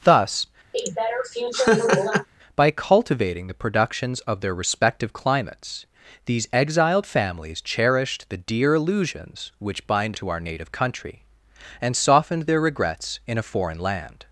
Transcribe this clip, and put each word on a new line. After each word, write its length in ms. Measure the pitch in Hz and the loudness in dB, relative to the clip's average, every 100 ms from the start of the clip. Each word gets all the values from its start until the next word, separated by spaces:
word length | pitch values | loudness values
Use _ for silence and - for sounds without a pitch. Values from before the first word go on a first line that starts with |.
Thus, 440 | - 147 98 - - _ _ 480 - - 226 247 - - 240 247 247 214 226 208 196 - - _ - | 8 6 4 -4 -8 _ _ -6 -6 -4 -4 -4 -6 -6 -6 0 4 4 4 2 2 -2 -4 _ -8
by 160 | - 147 | 2 2
cultivating 760 | - - 196 233 131 95 85 92 | 2 4 4 4 -2 0 -4 -10
the 120 | - | -6
productions 600 | 117 107 113 - 123 127 | -2 2 2 0 -6 -6
of 200 | - 101 | -4 -4
their 140 | 98 | -4
respective 580 | 90 90 - 113 - 113 | -4 -4 2 2 2 -8
climates, 720 | - 131 139 101 - - - - _ - - | -2 0 0 -2 -12 -14 -16 -16 _ -20 -12
these 220 | - 117 107 | -4 -4 0
exiled 540 | 123 147 160 160 190 202 | 0 2 2 2 0 0
families 560 | 143 98 85 78 80 | -2 -2 -6 -10 -12
cherished 640 | - - 117 131 131 - - | -6 2 2 2 -2 -8 -10
the 80 | 95 | -10
dear 360 | - 113 139 | -4 0 2
illusions 800 | 156 156 208 170 - - - - _ | 2 2 0 -2 -6 -14 -16 -18 _
which 260 | 104 95 - | -8 -8 -2
bind 320 | 104 107 | 0 0
to 140 | 95 95 | -4 -6
our 120 | 82 | -6
native 300 | 82 80 80 | -6 -8 -10
country, 520 | - 127 - - - _ _ _ _ - - | -4 -4 -4 -14 -16 _ _ _ _ -20 -6
and 140 | 123 | -4
softened 480 | 123 - 143 - 165 | 0 6 6 6 -4
their 180 | 156 160 | 0 2
regrets 580 | 160 139 87 80 - - - | 2 0 -2 -2 -10 -12 -4
in 100 | 113 | -4
a 60 | |
foreign 360 | - 104 87 82 | -2 -2 -2 -2
land. 400 | 95 98 65 - - | -4 -4 -6 -16 -20